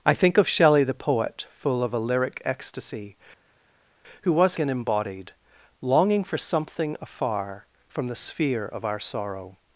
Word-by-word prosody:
I - - +5
think 180 +2 +5
of 200 - +6
Shelley 150 -4 +7
the 130 -1 -2
poet, 125 -6 -2
full 125 -4 -1
of 120 -1 -3
a 120 - 0
lyric 125 +3 -1
ecstasy, 100 -2 -6 1.0
who 180 - +2
was 180 +3 +4
an 155 -3 0
embodied 105 -7 -3 0.5
"Longing 190 +11 +3
for 190 - -4
something 155 -1 -1
afar 100 -5 -5 0.2
From 140 -5 -5
the 120 - -7
sphere 130 -9 0
of - - -10
our 105 -1 -2
sorrow." 95 -2 -7
125 Hz, 155 wpm, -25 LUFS, 105-155 Hz, 1.0 s, Shelley